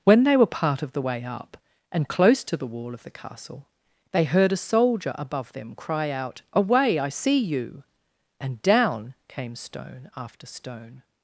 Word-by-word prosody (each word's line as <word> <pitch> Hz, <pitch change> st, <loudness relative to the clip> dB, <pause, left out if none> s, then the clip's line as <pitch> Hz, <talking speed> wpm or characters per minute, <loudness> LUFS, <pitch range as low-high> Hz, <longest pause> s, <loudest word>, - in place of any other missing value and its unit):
When 215 Hz, +5 st, +8 dB
they 280 Hz, +1 st, +5 dB
were 240 Hz, -4 st, +7 dB
part 145 Hz, -6 st, -2 dB
of 145 Hz, -3 st, -7 dB
the 145 Hz, -, -3 dB
way 125 Hz, -3 st, -4 dB
up, 125 Hz, -1 st, -11 dB, 0.3 s
and 155 Hz, -5 st, -2 dB
close 225 Hz, +9 st, +4 dB
to 165 Hz, -, -3 dB
the 135 Hz, -, -8 dB
wall 120 Hz, 0 st, -10 dB
of 115 Hz, -, -15 dB
the -, -, -15 dB
castle, -, -, -15 dB, 0.4 s
they -, -, +2 dB
heard 190 Hz, +4 st, +3 dB
a -, -, +1 dB
soldier 225 Hz, +1 st, +1 dB
above 135 Hz, -4 st, -8 dB
them 110 Hz, +1 st, -13 dB
cry 155 Hz, -2 st, -4 dB
out 130 Hz, -3 st, -7 dB
"Away, 230 Hz, -, +3 dB
I 140 Hz, 0 st, -3 dB
see 275 Hz, -, 0 dB
you," 140 Hz, -, -4 dB, 0.6 s
and 130 Hz, -5 st, -8 dB
down 190 Hz, -, +2 dB
came 120 Hz, -4 st, -10 dB
stone 130 Hz, +2 st, -14 dB
after 125 Hz, -3 st, -13 dB
stone. 120 Hz, 0 st, -15 dB
145 Hz, 180 wpm, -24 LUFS, 125-195 Hz, 0.6 s, When